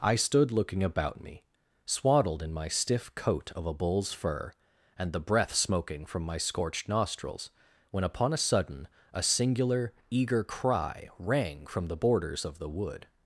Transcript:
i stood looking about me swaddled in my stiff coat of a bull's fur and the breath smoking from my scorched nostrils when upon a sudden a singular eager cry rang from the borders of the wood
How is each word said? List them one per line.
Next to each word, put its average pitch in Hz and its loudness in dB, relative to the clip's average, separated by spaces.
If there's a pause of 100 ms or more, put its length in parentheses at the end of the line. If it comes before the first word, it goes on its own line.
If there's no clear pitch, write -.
i 107 4
stood 139 4
looking 98 0
about 82 0
me - -14 (400)
swaddled 104 2
in 78 -4
my 78 -4
stiff - -2
coat - 0
of 82 -4
a 82 0
bull's 90 2
fur - -4 (460)
and 90 -4
the 87 0
breath 104 2
smoking 80 0
from 85 -4
my 82 -4
scorched - -4
nostrils - -2 (400)
when 95 0
upon 120 0
a 156 -2
sudden 76 0 (260)
a - -2
singular 123 2 (160)
eager 120 2
cry - -2 (100)
rang 90 -2
from 90 -2
the 80 -2
borders 82 2
of 80 -6
the 78 -8
wood 85 -6 (200)